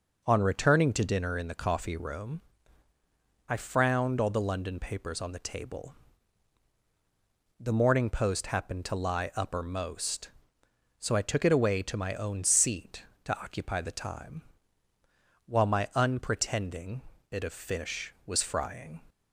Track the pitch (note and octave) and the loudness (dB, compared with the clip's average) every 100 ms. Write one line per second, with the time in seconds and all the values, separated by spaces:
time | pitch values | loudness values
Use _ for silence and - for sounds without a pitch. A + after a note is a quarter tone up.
0 | _ _ - A2+ G2 F#2 - D#3 D#3 A2+ | _ _ 2 4 4 4 6 6 6 2
1 | G2 G2 F2+ F2 E2+ E2+ F2+ E2+ - E2 | 2 2 0 -4 -4 -2 0 0 -2 -6
2 | E2 D#2+ G#2+ D#3+ _ _ _ _ _ _ | -6 -8 -8 -10 _ _ _ _ _ _
3 | _ _ _ _ - A#2+ - C3 B2+ B2+ | _ _ _ _ -6 -6 0 4 4 4
4 | B2+ B2+ G#2+ G#2+ G2 F#2+ F#2 F#2 - G2 | 2 2 2 2 0 -2 -4 -6 -6 -6
5 | E2+ E2 F2+ F2+ - - - - C3+ - | -6 -6 -8 -8 -10 -10 -8 -10 -12 -18
6 | - _ _ _ _ _ _ _ _ _ | -20 _ _ _ _ _ _ _ _ _
7 | _ _ _ _ _ _ A#2+ A2+ A#2+ C3 | _ _ _ _ _ _ 0 4 6 6
8 | A#2 - G#2 F#2 - G2 - F#2 F2+ F#2+ | 2 2 0 0 -2 -4 -2 -8 -4 -2
9 | F#2 F2 F2+ - F#2+ F2+ E2+ F#2 E2+ - | 0 -2 -4 -4 -4 -4 -4 -6 -6 -6
10 | - - - - _ _ _ _ _ _ | -6 -6 -10 -20 _ _ _ _ _ _
11 | - A2 - D3 E3+ D3+ A2+ F#2+ F#2+ G#2+ | 0 0 2 2 4 6 4 2 -2 -4
12 | F#2+ - G#2 G2 F#2 - C3+ F2+ - - | -4 -4 -6 -2 2 4 4 0 -10 -20
13 | - _ - - - - - F#2 E2+ - | -20 _ -6 -6 -4 -8 -4 -4 -4 -8
14 | G2 E2+ - D3+ - _ _ _ _ _ | -10 -10 -12 -14 -16 _ _ _ _ _
15 | _ _ _ _ - A2+ G#2 G2+ G#2 B2+ | _ _ _ _ 0 4 4 4 2 2
16 | B2+ B2+ - G#2+ - A2+ F#2 F2 F2+ B2+ | 2 2 -2 -2 0 -2 -2 -6 -8 -10
17 | - - _ G2+ F#2 - - F2+ D#2+ - | -12 -20 _ -6 -6 -8 -4 -4 -4 -8
18 | - _ - F2 - E2 C2+ - C#3+ D#3+ | -10 _ -2 -2 0 -2 -2 -8 -12 -16
19 | - _ _ | -18 _ _